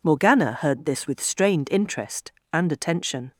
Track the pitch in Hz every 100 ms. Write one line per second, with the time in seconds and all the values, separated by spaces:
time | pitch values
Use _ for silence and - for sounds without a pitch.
0 | 170 151 196 262 135 120 151 131 156 131
1 | - 131 - - 196 175 135 196 - -
2 | 104 - - _ _ 160 180 143 - 170
3 | - 131 127